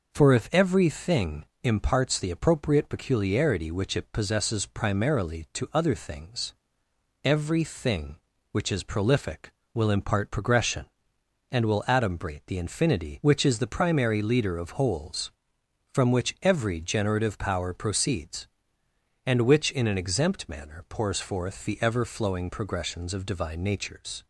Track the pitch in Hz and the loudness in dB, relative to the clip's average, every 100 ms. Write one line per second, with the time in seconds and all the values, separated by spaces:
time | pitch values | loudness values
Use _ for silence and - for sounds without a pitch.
0 | _ - 139 123 - 170 190 185 170 - | _ 6 6 6 4 2 4 4 4 2
1 | - 156 82 76 - _ 127 104 - 131 | 0 0 0 -6 -12 _ 0 2 2 2
2 | 131 - 95 85 160 160 - 147 - 120 | 2 -2 -4 0 2 2 2 2 2 -10
3 | - 123 98 107 156 95 80 87 95 87 | -2 0 2 2 2 0 -2 -4 -2 -4
4 | - - 101 107 - 107 - - 107 98 | -4 -6 -2 -2 -2 -4 -6 -4 0 2
5 | 120 139 85 80 78 - - 151 165 117 | 2 0 -2 -6 -10 -10 -2 0 0 -2
6 | - 71 82 120 - _ _ _ _ _ | -6 -14 -12 -10 -10 _ _ _ _ _
7 | _ _ 131 151 151 165 156 - 131 92 | _ _ 0 0 0 -2 -2 -2 -2 -2
8 | 73 76 _ _ _ 107 - 98 - 110 | -4 -12 _ _ _ -4 -2 -4 -4 -2
9 | 101 135 - 76 - _ _ 117 110 101 | 2 2 0 -12 -16 _ _ 0 2 2
10 | - 104 104 - 101 120 - - - _ | 2 0 0 -4 2 2 2 -6 -10 _
11 | _ _ _ _ _ 127 113 104 - 127 | _ _ _ _ _ -2 2 0 2 2
12 | 107 85 87 73 - 92 85 - 165 104 | 2 -2 -8 -10 -8 -6 -6 0 2 2
13 | 78 71 147 143 147 113 123 - 180 156 | -2 0 2 4 2 2 -4 -2 0 2
14 | 117 107 104 123 101 85 85 - 135 82 | 2 0 2 2 0 -4 -6 -2 -2 -2
15 | 71 - - _ _ _ _ _ _ - | -6 -10 -10 _ _ _ _ _ _ 2
16 | 123 123 - - 185 180 107 82 82 113 | 4 4 0 0 2 2 0 -4 -2 0
17 | 104 107 110 - 98 92 90 90 110 98 | 2 2 0 -2 -2 -2 -2 -4 -4 -2
18 | - 104 76 - - _ _ _ _ _ | -2 -2 -6 -14 -16 _ _ _ _ _
19 | _ _ - 123 117 151 - 139 113 95 | _ _ 0 2 6 6 4 0 0 0
20 | 92 92 170 196 - 73 76 80 - - | -2 0 0 -2 -10 -12 -12 -16 -12 -4
21 | 104 90 - 98 90 - - 101 113 120 | -2 -2 -4 -4 -4 -6 -6 -2 0 0
22 | 117 - 104 90 90 - 104 90 - - | -4 -2 -2 -2 -4 -6 -4 -4 -6 -8
23 | 90 98 95 90 82 80 95 101 - - | -6 -6 -6 -4 -4 -4 -2 -2 -6 -12
24 | - - | -14 -14